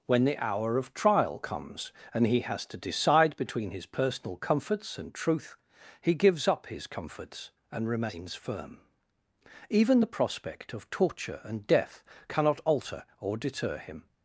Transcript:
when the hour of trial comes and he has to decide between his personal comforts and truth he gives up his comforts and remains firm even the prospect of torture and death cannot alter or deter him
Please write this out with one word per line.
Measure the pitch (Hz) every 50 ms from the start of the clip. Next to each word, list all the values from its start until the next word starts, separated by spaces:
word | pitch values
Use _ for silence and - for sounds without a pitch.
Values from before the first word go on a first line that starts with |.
| _
when | - 123 123 127
the | 139 147
hour | - 127 110 101 104 110 113 117
of | 131 131 - _
trial | - - 214 208 170 117 80 76 -
comes | - - - 76 73 73 71 - - - _ - - - -
and | 113 117
he | 110 123 120
has | - 117 117 110 -
to | _ -
decide | 98 - 95 - - - 160 147 156 160 160 139
between | - 131 - - 120 107 92
his | 92 92 -
personal | _ - - 131 131 123 - - 110 92
comforts | - - - 156 143 - - 214 208 - - - -
and | - - -
truth | - - 165 160 160 - - - _ _ _ _ _ - - - _
he | - 170 175
gives | 139 196 196 175 147 - 196
up | 165 - -
his | - - 73 -
comforts | - - - 85 76 - - 90 - - - - - _ _ _ _
and | - 117 113 113
remains | 120 113 113 110 90 82 92 87 -
firm | - - - 110 90 78 - - - _ _ _ _ _ _ _ _ _ _ _ _ _ - - - - _
even | - 208 220 220 262 240
the | 226
prospect | - - - 127 107 - - - 90 - _ - - -
of | 107 - _
torture | - - 190 165 - - - - 80 69 -
and | 107 113 107 101
death | - 165 123 - - - - _ _ - - -
cannot | - - 156 151 151 147 - _
alter | 160 156 123 - - - 78 - _ _ _
or | 104 98 104
deter | 113 - 139 - - - 98 76 71
him | - - 78 78 - _ _ _